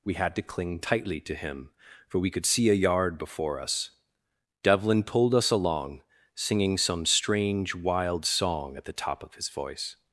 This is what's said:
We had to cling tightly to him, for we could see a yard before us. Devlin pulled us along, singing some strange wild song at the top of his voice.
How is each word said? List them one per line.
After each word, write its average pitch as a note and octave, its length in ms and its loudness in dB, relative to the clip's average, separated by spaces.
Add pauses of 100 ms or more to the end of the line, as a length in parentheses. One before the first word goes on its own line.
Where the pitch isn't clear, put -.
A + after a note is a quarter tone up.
We F#2+ 120 -2
had F2 200 -2
to G#2+ 60 -2
cling F2 380 -6
tightly G#2 420 -2
to - 140 -6
him, C#2+ 360 -8 (360)
for - 120 -2
we F#2 120 2
could - 140 -4
see A2+ 240 4
a G#2 40 8
yard F#2 440 2
before D2+ 420 -6
us. - 320 -6 (720)
Devlin G#2 400 4
pulled A#2+ 300 2
us A#2+ 180 4
along, D#2 500 0 (340)
singing G2 420 2
some F2 280 -2
strange G2+ 720 0
wild F2 500 -2
song D2 520 -2
at - 100 -14
the - 80 -10
top - 300 -6
of - 120 -18
his - 140 -10
voice. - 480 -8 (160)